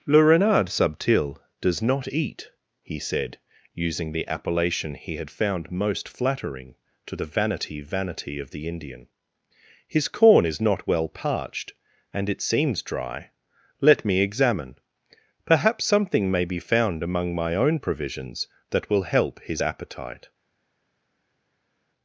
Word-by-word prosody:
"Le 150 Hz, +2 st, +8 dB
Renard 165 Hz, -, +6 dB
Subtil 75 Hz, -5 st, +1 dB, 0.2 s
does 90 Hz, -2 st, +1 dB
not 130 Hz, +3 st, 0 dB
eat," 145 Hz, +1 st, -4 dB, 0.3 s
he 75 Hz, -, -8 dB
said, -, -, -3 dB, 0.4 s
using 85 Hz, -1 st, -3 dB
the 80 Hz, -, -3 dB
appellation 85 Hz, -3 st, -1 dB
he -, -, -8 dB
had -, -, -7 dB
found 95 Hz, -6 st, -2 dB
most 100 Hz, +3 st, -2 dB
flattering 70 Hz, -, -4 dB, 0.3 s
to -, -, -8 dB
the -, -, -4 dB
vanity 85 Hz, -3 st, -2 dB
vanity 80 Hz, -3 st, -5 dB
of 70 Hz, -2 st, -8 dB
the 75 Hz, +3 st, -8 dB
Indian. 70 Hz, -8 st, -9 dB, 0.8 s
"His 155 Hz, -3 st, +1 dB
corn 225 Hz, +6 st, +8 dB
is 80 Hz, +1 st, -2 dB
not 105 Hz, -4 st, 0 dB
well 80 Hz, -1 st, +1 dB
parched, -, -, -5 dB, 0.4 s
and 100 Hz, 0 st, -3 dB
it 100 Hz, -, -3 dB
seems -, -, +1 dB
dry. -, -, -7 dB, 0.5 s
Let 150 Hz, +1 st, +7 dB
me 95 Hz, -3 st, +2 dB
examine; 100 Hz, -, +1 dB, 0.7 s
perhaps 220 Hz, +8 st, +4 dB
something 200 Hz, -, +2 dB
may 90 Hz, -1 st, +2 dB
be 90 Hz, 0 st, -4 dB
found 100 Hz, -2 st, +1 dB
among 90 Hz, 0 st, -2 dB
my 85 Hz, 0 st, -1 dB
own 145 Hz, -, +3 dB
provisions 65 Hz, -, -5 dB, 0.2 s
that -, -, -1 dB
will 100 Hz, -2 st, +3 dB
help -, -, +1 dB
his -, -, -5 dB
appetite." -, -, -6 dB
90 Hz, 135 wpm, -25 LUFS, 80-120 Hz, 0.8 s, Le